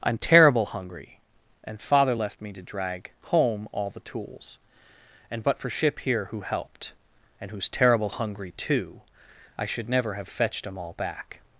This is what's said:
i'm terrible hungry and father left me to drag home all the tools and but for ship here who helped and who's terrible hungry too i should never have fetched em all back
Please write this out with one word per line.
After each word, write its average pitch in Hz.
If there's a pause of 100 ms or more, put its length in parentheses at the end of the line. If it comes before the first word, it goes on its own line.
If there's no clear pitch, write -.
i'm 120
terrible 143
hungry 90 (440)
and 110
father 139
left 110
me 107
to 95
drag 92 (120)
home 117
all 101
the 113
tools - (720)
and 113
but 139
for 123
ship -
here 113
who 107
helped - (460)
and 104
who's 104
terrible 117
hungry 101
too 110 (560)
i 107
should 110
never 120
have 98
fetched -
em 95
all 87
back - (200)